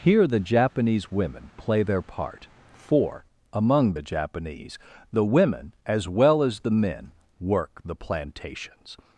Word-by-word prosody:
Here 200 +4 +7
the 115 -9 +1
Japanese 115 -1 +1
women 85 -12 -4
play 105 -1 +1
their 100 -3 -1
part - - -10 0.3
for, - - 0 0.3
among 115 +1 +3
the 75 -4 -6
Japanese, 75 +1 -8 0.3
the 110 -2 +2
women 160 - +2
as 105 -2 -2
well 130 +11 +5
as 120 -7 0
the 115 - -3
men 110 -4 -1 0.3
work - - -2
the - - -9
plantations. 75 -2 -10
105 Hz, 135 wpm, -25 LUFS, 90-120 Hz, 0.3 s, Here